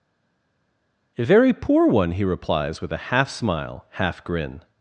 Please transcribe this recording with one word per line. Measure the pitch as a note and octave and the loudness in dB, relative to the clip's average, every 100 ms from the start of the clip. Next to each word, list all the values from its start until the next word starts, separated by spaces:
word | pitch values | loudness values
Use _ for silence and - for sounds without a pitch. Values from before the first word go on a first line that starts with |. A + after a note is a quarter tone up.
| _ _ _ _ _ _ _ _ _ _ _ - | _ _ _ _ _ _ _ _ _ _ _ -8
"A | |
very | A#2+ G#3 C4 | 4 4 4
poor | - - D4 E4+ | 0 2 4 4
one," | A#2 E2+ | 4 2
he | F#2 | 0
replies, | G2 E2+ - D#2+ D2 D#2+ | -2 -2 -2 -2 -2 -6
with | E2 | -8
a | D#2 - | -8 0
half | B2 C#3 | 0 0
smile, | - A2+ D#2+ C2 B1 _ | -2 -4 -4 -6 -12 _
half | - F#2 - | -4 -4 -4
grin. | - E2+ C#2+ C#2+ _ _ | -6 -6 -6 -10 _ _